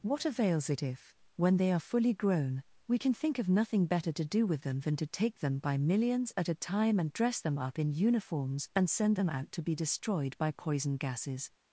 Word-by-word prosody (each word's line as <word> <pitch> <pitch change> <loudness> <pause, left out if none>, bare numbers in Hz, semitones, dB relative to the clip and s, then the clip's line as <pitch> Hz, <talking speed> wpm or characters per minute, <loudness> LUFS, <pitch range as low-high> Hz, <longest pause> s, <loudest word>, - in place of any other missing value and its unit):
What 285 +9 -1
avails 200 - +1
it 140 - -1
if, 130 -2 -7 0.2
when 180 +2 +4
they 185 0 +3
are 175 - +3
fully 240 +5 +1
grown, 150 -10 0 0.2
we 245 0 +3
can 260 +1 +2
think 305 +3 -2
of 240 -6 -2
nothing 205 0 +3
better 170 -1 0
to 160 +1 -3
do 215 +9 +2
with 160 -7 -1
them 135 -2 -3
than 150 +2 -1
to 155 - -3
take 220 +9 -2
them 135 -2 -1
by 140 0 -1
millions 230 - +2
at 180 -3 -1
a 170 - 0
time 205 +5 +1
and 155 -4 -2
dress 240 +1 +1
them 145 -3 -2
up 130 +1 -5
in 150 -1 0
uniforms 150 - 0
and 185 -2 +4
send 215 +3 +3
them 190 -2 +2
out 135 -3 -5
to 170 - -5
be 165 0 -1
destroyed 155 - -1
by 155 -1 0
poison 145 -3 -2
gases? 135 -1 -5
170 Hz, 225 wpm, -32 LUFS, 145-215 Hz, 0.2 s, when